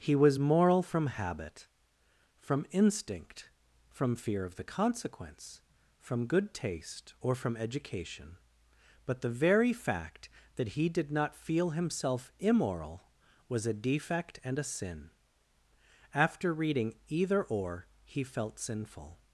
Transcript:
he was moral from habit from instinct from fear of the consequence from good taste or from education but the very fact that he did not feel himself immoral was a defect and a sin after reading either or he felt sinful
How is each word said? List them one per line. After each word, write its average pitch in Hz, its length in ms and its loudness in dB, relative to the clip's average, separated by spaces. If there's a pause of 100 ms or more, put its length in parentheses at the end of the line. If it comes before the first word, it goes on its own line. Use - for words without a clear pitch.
he 147 120 4
was 139 240 8
moral 175 440 6
from 160 260 0
habit 85 600 -6 (680)
from 143 340 -2
instinct 185 800 2 (400)
from 123 260 0
fear 101 300 -2
of 87 100 -10
the 95 80 -10
consequence - 960 -4 (360)
from 120 300 -4
good 190 260 2
taste - 680 -8
or 127 120 0
from 123 220 -4
education 110 800 -8 (680)
but 127 160 -4
the 123 80 -2
very 185 420 4
fact 90 560 -6 (300)
that 117 180 -4
he 156 140 2
did 160 240 -2
not 151 200 0
feel 170 360 0
himself 156 720 -2
immoral 98 640 0 (440)
was 113 180 -2
a 113 80 2
defect 143 720 -2
and 131 160 -2
a 143 60 -6
sin 80 460 -8 (1000)
after 160 400 2
reading 147 420 0 (120)
either 185 380 2
or 90 420 -4 (160)
he 139 220 -6
felt 117 340 -6
sinful 104 600 -10 (120)